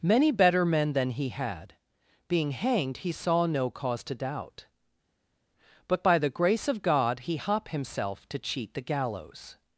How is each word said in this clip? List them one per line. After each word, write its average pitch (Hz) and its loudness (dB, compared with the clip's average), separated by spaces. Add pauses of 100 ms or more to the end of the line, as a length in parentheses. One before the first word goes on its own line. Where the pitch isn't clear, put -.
Many 247 4
better 180 4
men 151 2
than 131 2
he 127 -4
had 101 -8 (520)
being 160 0
hanged, 143 0
he 175 -4
saw 170 0
no 139 0
cause 123 -4
to 139 -6
doubt; 131 -8 (1200)
but 180 0
by 175 6
the 143 2
grace 185 0
of 233 -2
God 123 2
he 165 -4
hop 208 -2
himself 117 -6
to 139 -8
cheat - -6
the 135 -6
gallows. 123 -6 (220)